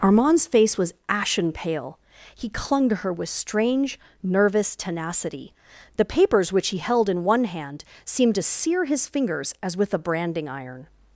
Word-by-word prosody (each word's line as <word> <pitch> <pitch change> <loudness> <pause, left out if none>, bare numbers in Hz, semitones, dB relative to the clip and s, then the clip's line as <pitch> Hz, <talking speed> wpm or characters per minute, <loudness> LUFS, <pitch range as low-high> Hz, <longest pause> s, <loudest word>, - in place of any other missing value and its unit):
Armand's 240 +12 +4
face 220 -2 +4
was 175 -3 -1
ashen 200 -4 -1
pale. 160 -1 -8 0.4
He 240 - -9
clung 270 +4 -1
to 215 - 0
her 190 -2 -5
with 165 - -7
strange, 255 +9 0 0.2
nervous 200 +2 +2
tenacity; 170 -2 -5 0.4
the 215 - +2
papers 205 - +2
which 190 -1 0
he 190 - -5
held 235 0 0
in 180 -3 -2
one 220 +6 +2
hand 150 -7 -11 0.2
seemed 240 -4 +2
to 195 - -1
sear 340 - +5
his 290 -3 +4
fingers 275 -4 -3
as 185 -3 -4
with 205 0 -2
a 195 - 0
branding 165 -1 -5
iron. 130 0 -13
200 Hz, 165 wpm, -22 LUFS, 170-240 Hz, 0.4 s, sear